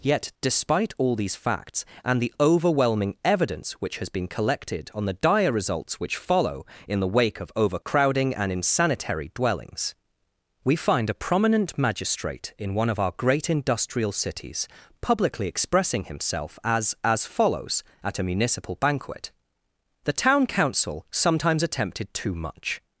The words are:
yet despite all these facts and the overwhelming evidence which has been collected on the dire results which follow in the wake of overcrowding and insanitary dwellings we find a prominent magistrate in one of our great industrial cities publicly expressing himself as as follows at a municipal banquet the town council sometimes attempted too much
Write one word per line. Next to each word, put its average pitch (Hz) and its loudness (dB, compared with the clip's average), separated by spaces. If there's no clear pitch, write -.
yet 139 0
despite 156 0
all 127 2
these 104 -2
facts - -4
and 123 0
the 120 -2
overwhelming 143 4
evidence 156 0
which - -6
has 90 -6
been 90 -4
collected 107 -4
on 107 -2
the 95 -2
dire 185 4
results 95 -2
which - -4
follow 104 0
in 101 0
the 95 2
wake 110 2
of 90 -10
overcrowding 131 2
and 98 -2
insanitary 92 -2
dwellings 110 -2
we 135 4
find 135 2
a 107 -2
prominent 214 2
magistrate 110 -2
in 98 -4
one 113 2
of 107 -2
our 92 0
great 135 0
industrial 127 0
cities - -6
publicly 202 0
expressing 123 0
himself 76 -6
as 113 0
as 113 2
follows 104 0
at 98 -4
a 95 0
municipal 95 -2
banquet - -2
the 147 2
town 269 4
council 120 -2
sometimes 160 2
attempted 107 -4
too 95 -4
much - -6